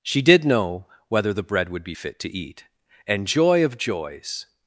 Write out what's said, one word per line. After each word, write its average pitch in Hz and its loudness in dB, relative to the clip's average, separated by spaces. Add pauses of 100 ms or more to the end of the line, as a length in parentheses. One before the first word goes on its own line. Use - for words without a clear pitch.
She - -2
did 160 6
know 95 0 (240)
whether 104 0
the 98 -2
bread 92 0
would 87 -8
be 85 -10
fit - -10
to - -8
eat, - -10 (420)
and 101 -2
joy 170 4
of 127 -2
joys! 80 -8 (200)